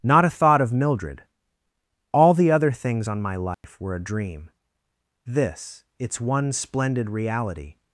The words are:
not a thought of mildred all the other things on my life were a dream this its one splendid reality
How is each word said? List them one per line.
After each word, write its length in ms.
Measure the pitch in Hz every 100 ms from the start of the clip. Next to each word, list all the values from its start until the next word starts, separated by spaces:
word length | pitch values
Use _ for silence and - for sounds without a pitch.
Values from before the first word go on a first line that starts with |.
not 220 | 117 151
a 60 | 170
thought 300 | - 160 147
of 120 | 123
mildred 500 | 123 147 123 73 67 _ _ _ _ _ _ _ _ _
all 220 | 139 165
the 160 | 170 170
other 220 | 156 151
things 360 | 123 127 117 110
on 160 | 104
my 140 | 101 92
life 420 | 90 90 - -
were 160 | 95
a 80 | 90
dream 480 | 90 107 98 78 80 _ _ _ _ _ _ _ -
this 580 | 131 113 78 - - _ _
its 240 | 123 -
one 320 | 120 139 139
splendid 560 | 131 - 131 131 123 107
reality 640 | 107 110 113 110 80 73 - _